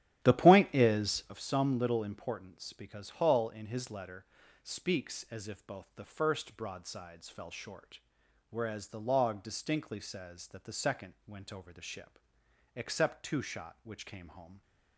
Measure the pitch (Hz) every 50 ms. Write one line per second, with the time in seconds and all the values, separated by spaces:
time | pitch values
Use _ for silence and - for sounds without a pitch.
0 | _ _ _ _ _ 127 123 - - 165 190 202 175 - - 135 123 113 107 107
1 | 104 95 - - - - 101 - - - 143 135 139 139 131 120 123 120 120 113
2 | 107 101 101 - - - 110 95 92 92 - - - - - - 104 98 - 104
3 | 98 - - - 170 160 139 120 113 113 - 107 110 101 117 127 123 - 107 98
4 | 92 90 92 95 - _ _ - - - - _ _ - - - - 175 185 139
5 | - - - - - _ 120 113 98 107 101 - _ - 101 95 90 _ _ -
6 | 101 - - - 156 156 147 - - - 110 - 117 101 92 90 87 - - 104
7 | 90 85 85 85 - - - - 87 85 - - - 110 98 - - _ - -
8 | _ _ _ _ _ _ _ _ _ _ - 113 117 110 107 104 98 - - 110
9 | 107 120 131 135 123 113 104 101 92 113 - - - - 156 156 151 - 107 101
10 | - - - 98 92 90 87 90 - - - 95 _ - 110 - - 147 127 -
11 | 104 92 92 _ _ - 104 98 92 - 107 95 87 87 82 87 - - - -
12 | - - _ - _ _ _ _ _ _ _ _ _ _ _ 127 120 - - -
13 | 160 151 - - - - 165 139 104 - - 104 82 82 - _ _ 113 101 -
14 | - - 107 95 85 80 - 90 85 82 95 101 _ _ _ _ _ _ _